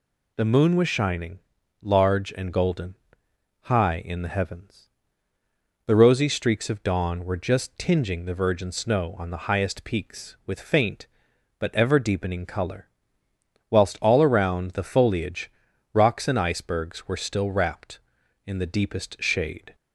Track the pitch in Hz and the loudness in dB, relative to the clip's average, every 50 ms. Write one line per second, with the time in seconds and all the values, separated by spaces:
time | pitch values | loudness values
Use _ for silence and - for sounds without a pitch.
0 | _ _ _ _ _ _ _ - 113 110 117 135 151 170 175 175 180 165 - - | _ _ _ _ _ _ _ -2 0 4 4 4 4 4 4 2 0 0 -2 -2
1 | 107 95 87 85 85 82 92 95 _ _ _ _ _ _ _ _ - 104 101 95 | -2 -2 -2 -4 -8 -10 -14 -18 _ _ _ _ _ _ _ _ -2 2 4 6
2 | 95 95 98 101 98 - - - 92 92 - 92 92 92 87 - 87 92 92 _ | 6 4 2 0 -2 -6 -10 -8 -8 -4 0 0 0 0 -2 -4 -10 -12 -12 _
3 | _ _ _ _ _ _ _ _ _ _ _ _ _ - 127 117 104 90 82 87 | _ _ _ _ _ _ _ _ _ _ _ _ _ 0 2 2 2 2 0 -4
4 | 87 87 87 87 85 85 85 98 92 - - 87 98 _ _ _ _ _ _ _ | -8 -8 -8 -6 -6 -4 -2 -4 -4 -4 -6 -18 -18 _ _ _ _ _ _ _
5 | _ _ _ _ _ _ _ _ _ _ _ _ _ _ _ _ _ - 110 107 | _ _ _ _ _ _ _ _ _ _ _ _ _ _ _ _ _ 2 6 8
6 | 113 123 131 123 147 143 - - - 123 110 - - - 113 104 _ 98 90 90 | 8 8 8 4 0 -2 -2 -2 -2 -2 -2 -2 -4 -8 -8 -4 _ -2 0 0
7 | 87 85 87 87 90 90 92 87 - - 123 135 - - _ - - - 175 160 | 0 -2 -4 -6 -4 -6 -6 -6 0 0 0 0 0 -8 _ -8 -2 0 0 0
8 | 127 98 90 85 87 92 87 92 95 92 90 85 90 90 90 - - 113 110 95 | 0 -2 -4 -6 -6 -8 -4 0 0 0 0 -2 -6 -8 -8 -8 -2 -2 -2 -2
9 | 87 82 85 - 87 85 87 82 - - 104 98 98 95 - - _ - 120 107 | -2 -4 -8 -10 -10 -8 -8 -8 -4 -2 0 0 0 -2 -4 -12 _ -6 -6 -6
10 | - _ - - - - - _ _ - 95 - - - - 156 120 95 - _ | -6 _ -16 -18 -18 -18 -20 _ _ -10 -8 -8 -4 0 2 2 2 0 -4 _
11 | - _ _ _ _ _ _ _ _ _ _ _ 107 90 - 107 113 127 147 143 | -20 _ _ _ _ _ _ _ _ _ _ _ -6 -2 2 2 2 4 4 2
12 | 120 107 98 87 - 95 90 87 87 - - 104 92 90 98 98 _ _ _ _ | 2 0 -2 -2 -2 -6 -6 -6 -8 -8 -4 -4 -4 -4 -6 -14 _ _ _ _
13 | _ _ _ _ _ _ _ _ _ _ _ _ _ _ 113 107 101 - - - | _ _ _ _ _ _ _ _ _ _ _ _ _ _ 4 4 4 4 0 0
14 | - 107 120 139 160 147 123 104 98 92 90 90 92 92 - - 92 - - 131 | 2 4 4 6 4 4 4 4 2 2 0 -2 -6 -6 -6 -8 -8 0 2 4
15 | 127 117 95 85 - - 87 - - _ _ _ _ _ _ _ _ _ _ 107 | 4 4 2 -2 -4 -6 -10 -12 -14 _ _ _ _ _ _ _ _ _ _ 4
16 | 107 117 - - - - 131 113 90 87 87 - - - 87 82 80 85 - - | 4 4 2 0 -4 -2 0 0 0 0 -2 -4 -4 -4 -4 -4 -4 -6 -12 -16
17 | - - 92 - - - - 101 101 101 95 98 87 82 78 _ - _ - _ | -8 -8 -8 -8 -8 -4 -2 -2 -2 0 0 0 0 0 -2 _ -18 _ -20 _
18 | _ _ _ _ _ _ _ _ _ - 98 92 92 85 - 104 101 - - 95 | _ _ _ _ _ _ _ _ _ -8 -4 -4 -4 -2 -2 -2 -2 -2 -4 -8
19 | - - - - - - - 95 80 76 - - _ - - _ _ _ | -8 -10 -12 -6 -4 -2 -2 -2 -4 -4 -8 -14 _ -20 -20 _ _ _